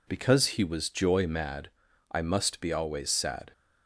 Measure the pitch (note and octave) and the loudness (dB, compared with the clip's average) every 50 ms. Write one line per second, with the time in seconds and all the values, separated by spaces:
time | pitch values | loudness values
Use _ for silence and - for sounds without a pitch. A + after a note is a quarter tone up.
0 | _ _ F#2+ - - - C3 C#3 C3 - - - G2+ D#2+ E2 D#2+ - - _ - | _ _ -8 -2 4 4 6 6 4 0 0 -2 -2 0 -2 -4 -6 -6 _ 0
1 | F#2+ F2+ F2+ F#2+ F#2+ E2 D#2+ D#2+ D#2 C#2+ C#2 C#2+ D2 - _ _ _ _ _ _ | 2 4 4 4 2 0 -2 -2 -4 -4 -6 -8 -12 -14 _ _ _ _ _ _
2 | _ _ - E2 E2 D#2+ F#2+ G2+ - - - - - E2 D#2+ D#2 D#2+ D#2 D2+ D2 | _ _ -4 -2 0 0 0 0 0 -2 -4 -4 -4 -2 -2 -2 -2 -4 -6 -6
3 | C#2 - - - - D#2 - - - - - _ _ _ _ _ _ | -4 -2 -2 -2 -2 -4 -6 -8 -12 -16 -20 _ _ _ _ _ _